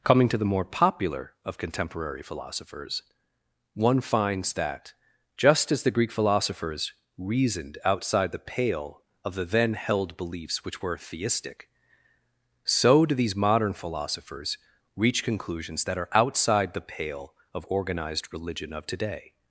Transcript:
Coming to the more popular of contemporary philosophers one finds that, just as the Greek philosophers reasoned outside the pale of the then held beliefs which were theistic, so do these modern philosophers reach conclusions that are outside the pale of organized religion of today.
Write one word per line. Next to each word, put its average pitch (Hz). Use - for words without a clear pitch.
Coming 127
to 117
the 107
more 98
popular 82
of -
contemporary 80
philosophers 71
one 120
finds 101
that, 76
just -
as -
the 127
Greek 117
philosophers 101
reasoned 95
outside 95
the -
pale 76
of 90
the 92
then 110
held 98
beliefs 87
which -
were 87
theistic, -
so 143
do 151
these 117
modern 104
philosophers 76
reach 117
conclusions 85
that 90
are 87
outside 107
the 95
pale 71
of 87
organized 85
religion 82
of 76
today. 95